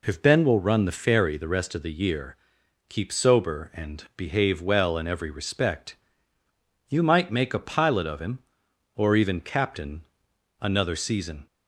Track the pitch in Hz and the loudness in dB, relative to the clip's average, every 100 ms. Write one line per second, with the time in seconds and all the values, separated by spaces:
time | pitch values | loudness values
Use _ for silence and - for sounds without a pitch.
0 | - 95 147 151 151 110 92 110 92 - | -4 2 4 6 6 2 4 2 2 0
1 | - 113 85 76 80 92 85 - 82 78 | 2 4 2 -2 -2 -2 -2 -8 -8 -2
2 | 95 78 69 - _ _ _ _ _ - | -2 -2 -8 -18 _ _ _ _ _ -8
3 | 95 - 127 123 87 76 80 - 78 76 | -6 2 4 4 2 -8 -10 -12 -12 -12
4 | - - 87 101 98 85 87 101 90 82 | -16 -12 -4 0 2 0 0 2 2 0
5 | 82 87 80 73 - - 120 80 - - | -4 -4 -6 -8 -12 -2 -2 -2 -14 -20
6 | _ _ _ _ _ _ _ _ _ 147 | _ _ _ _ _ _ _ _ _ 0
7 | 160 175 185 113 127 - - - 160 107 | 4 4 2 -2 -2 -4 -4 0 2 0
8 | 80 76 85 127 _ _ _ _ _ - | -2 -6 -6 -8 _ _ _ _ _ -2
9 | 104 107 98 90 - 139 135 - 73 78 | 4 4 2 -2 -4 -4 -4 -6 -10 -12
10 | - _ _ _ _ _ 104 98 87 82 | -16 _ _ _ _ _ -2 0 0 -4
11 | - 107 87 73 71 _ | -4 -4 -4 -12 -16 _